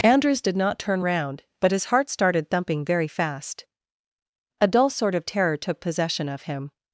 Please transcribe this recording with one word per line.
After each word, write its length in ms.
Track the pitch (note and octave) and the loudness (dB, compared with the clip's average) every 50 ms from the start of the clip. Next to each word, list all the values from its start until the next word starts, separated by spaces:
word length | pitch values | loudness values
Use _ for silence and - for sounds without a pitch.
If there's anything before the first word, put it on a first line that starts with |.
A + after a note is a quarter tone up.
| - | 6
Andrews 380 | A3 B3+ C#4 C#4 C#4+ C#4 B3 | 6 6 6 4 2 0 0
did 160 | - G3 F3+ | -2 -2 0
not 220 | F#3+ F#3+ G3+ G3+ - | 2 0 0 -2 -4
turn 240 | - - G3 F#3 | -4 -2 -2 0
round, 420 | F3+ F3 F3+ E3+ D3 C#3 C3+ D3 _ _ _ _ | 0 0 0 -2 -2 -4 -8 -12 _ _ _ _
but 120 | - F#3 | 2 2
his 140 | F#3+ F#3+ - | 2 2 0
heart 220 | - A#3+ B3+ C#4+ | 2 2 0 2
started 420 | - - - G3+ F#3 E3+ E3 D3+ _ | 0 -2 0 2 2 2 0 0 _
thumping 360 | G#3 F3+ F3 - D#3+ D3 D3 | -2 -2 0 -2 -4 -4 0
very 220 | - F3 E3+ D#3+ | 0 0 0 0
fast. 580 | D3+ - - E3+ D#3 C#3+ C3+ - - - - - _ _ _ _ _ _ _ _ _ _ _ _ _ _ _ _ _ _ _ | -2 -2 -4 -4 -4 -6 -10 -12 -12 -14 -14 -16 _ _ _ _ _ _ _ _ _ _ _ _ _ _ _ _ _ _ _
A 60 | G3+ | 0
dull 220 | G3 F#3 A#3 C4+ C#4 | 4 4 4 4 4
sort 240 | - - A#3+ G3+ F3+ | 2 0 -2 0 0
of 120 | E3+ - | -2 -4
terror 320 | - - G#3 F#3 E3 D#3 | -4 -2 0 0 0 0
took 240 | D3 - - D#3+ _ | -2 -4 -6 -6 _
possession 480 | - F3+ D#3+ F3+ E3 E3 - - D3+ C#3+ | -4 -4 -2 -2 -2 -2 -2 -4 -4 -6
of 140 | C#3 C#3 - | -6 -8 -8
him. 280 | - D3 C3+ C#3 C#3+ _ _ _ _ | -8 -8 -8 -8 -12 _ _ _ _